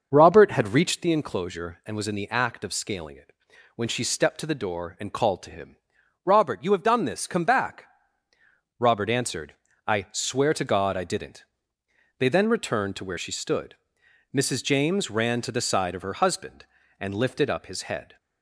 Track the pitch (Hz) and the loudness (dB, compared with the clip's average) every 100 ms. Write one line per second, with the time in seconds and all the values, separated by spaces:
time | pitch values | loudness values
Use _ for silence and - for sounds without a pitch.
0 | _ 143 165 214 202 - 107 120 - - | _ 8 10 10 8 4 2 2 2 -2
1 | 175 160 - 101 90 87 85 85 - 107 | 0 -2 -2 -6 -6 -8 -12 -12 -8 -6
2 | 104 104 101 117 123 - 98 - - 95 | -4 -4 -4 -2 -2 -4 -8 -6 -6 -8
3 | 78 67 - _ _ - - - 117 - | -8 -16 -20 _ _ -20 -20 -6 -4 -2
4 | 120 - 160 - 156 143 101 85 87 - | -4 0 0 0 -6 -4 -4 -6 -8 -10
5 | 101 - 113 90 - 82 69 _ _ _ | -10 0 0 0 -8 -16 -16 _ _ _
6 | _ _ 175 208 160 95 156 202 226 240 | _ _ 4 4 4 -2 0 0 2 0
7 | 143 90 - 175 170 254 104 - - _ | 0 -4 -4 -2 0 0 -2 -10 -20 _
8 | _ _ _ _ _ _ _ _ 120 107 | _ _ _ _ _ _ _ _ 2 2
9 | 101 120 120 85 73 _ _ _ - 107 | 0 0 -2 -8 -12 _ _ _ -2 -2
10 | 92 - - 127 143 156 135 104 98 92 | -2 -6 -4 0 0 0 0 2 2 -2
11 | 87 104 71 - _ _ _ _ _ _ | -4 -6 -8 -18 _ _ _ _ _ _
12 | _ _ 131 170 220 233 - 113 98 95 | _ _ 2 2 2 -2 -2 -2 -2 -6
13 | 95 85 - - - 127 71 - _ _ | -8 -8 -8 -10 -4 -4 -4 -20 _ _
14 | _ _ _ 135 139 131 - 139 151 196 | _ _ _ -2 0 -2 0 0 2 -2
15 | - 107 117 120 117 117 - 104 90 90 | -2 0 0 0 -2 -4 0 0 -2 -6
16 | 95 95 190 - 65 - - _ _ _ | -8 0 0 0 -10 -18 -20 _ _ _
17 | 98 98 123 - 131 82 - 92 - 82 | -6 -2 -4 -2 -2 -2 -6 -12 -8 -10
18 | - - _ _ | -10 -20 _ _